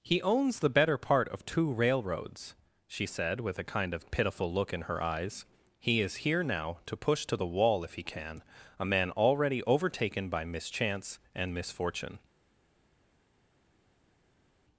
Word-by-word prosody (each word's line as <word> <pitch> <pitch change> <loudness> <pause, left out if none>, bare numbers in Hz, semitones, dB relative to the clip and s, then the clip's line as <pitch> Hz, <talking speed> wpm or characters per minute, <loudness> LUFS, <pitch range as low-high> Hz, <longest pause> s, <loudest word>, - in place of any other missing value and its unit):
'He 175 +1 +3
owns 240 +6 +2
the 150 - +4
better 150 +1 +6
part 130 -1 +3
of - - -10
two 165 -3 +1
railroads,' 120 -8 -1 0.3
she - - -3
said, - - -2
with - - -4
a - - -3
kind 95 -4 -2
of 85 - -7
pitiful 85 - 0
look 100 +1 -1
in 85 -2 -3
her 85 -1 -4
eyes. 85 +4 -3 0.3
'He 115 -2 +3
is 95 - -2
here 165 +4 +2
now 85 - -3
to - - -7
push 150 0 +1
to 115 - -1
the 95 - -1
wall 95 +2 +3
if 80 - -11
he 85 - -8
can 80 -1 -9 0.4
a 95 - -2
man 95 -1 +3
already 135 +3 +3
overtaken 115 - +1
by 85 -2 -2
mischance 95 +5 -3
and 90 0 -3
misfortune.' 90 0 -5
100 Hz, 160 wpm, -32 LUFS, 85-140 Hz, 0.4 s, better